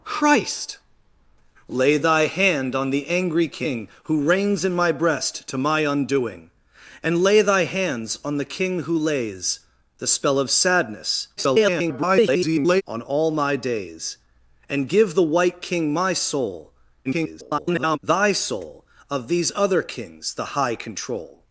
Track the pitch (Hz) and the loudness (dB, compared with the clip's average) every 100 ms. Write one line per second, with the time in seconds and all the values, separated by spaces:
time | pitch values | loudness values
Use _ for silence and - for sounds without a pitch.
0 | - - 294 285 - - - - _ _ | -8 0 4 4 2 -8 -10 -14 _ _
1 | _ _ _ _ _ _ - 127 135 151 | _ _ _ _ _ _ -8 2 4 4
2 | 165 156 156 170 196 151 131 131 135 139 | 4 4 2 2 2 2 -2 -2 0 -2
3 | 139 180 185 160 170 - 165 120 101 - | -2 -2 0 0 0 -2 -4 -4 -8 -16
4 | - 156 143 190 202 196 185 175 175 143 | -2 0 2 2 2 0 0 2 0 2
5 | 165 143 - - - 131 143 156 151 143 | 0 0 -4 -8 -8 -2 0 0 0 0
6 | 127 139 117 90 82 _ _ - - - | 0 0 -2 -8 -20 _ _ -20 -20 -6
7 | 165 170 185 214 202 196 151 190 180 120 | -2 2 4 4 4 2 0 -2 -2 -4
8 | 110 - 147 143 139 - 185 185 139 165 | -6 -8 -4 -4 -4 -4 -2 -2 -2 -2
9 | 156 143 113 92 90 - _ _ _ _ | 0 0 -2 -4 -6 -6 _ _ _ _
10 | 135 - 151 139 131 - 185 180 120 104 | -2 0 2 2 2 2 4 2 0 -6
11 | - - - - 143 135 202 170 165 135 | -6 -6 -6 -4 2 4 4 2 -2 -2
12 | 175 190 208 143 160 160 151 185 - 113 | 2 4 4 2 2 2 4 2 0 -8
13 | 113 143 160 156 143 139 127 113 90 82 | -2 0 0 0 0 0 -2 -4 -6 -10
14 | - - _ _ _ _ _ 143 135 190 | -12 -12 _ _ _ _ _ -4 2 4
15 | 214 165 165 170 180 180 - 175 156 151 | 4 4 2 4 2 -2 -6 -2 0 0
16 | 185 170 - 143 113 87 - _ _ _ | 0 -2 -2 -2 -4 -6 -16 _ _ _
17 | - 170 160 - - 147 - 175 151 151 | -4 -2 -4 -8 -6 -4 -2 -2 0 -2
18 | 113 175 208 185 - 110 80 71 _ _ | 0 2 2 0 -2 -6 -8 -16 _ _
19 | _ 139 117 170 165 - 202 180 - - | _ -6 -2 -2 0 0 2 2 -2 -10
20 | 95 80 - - 107 143 131 113 120 95 | -12 -10 -10 -8 -4 -2 -2 -2 -8 -10
21 | - 110 76 - _ | -8 -8 -8 -18 _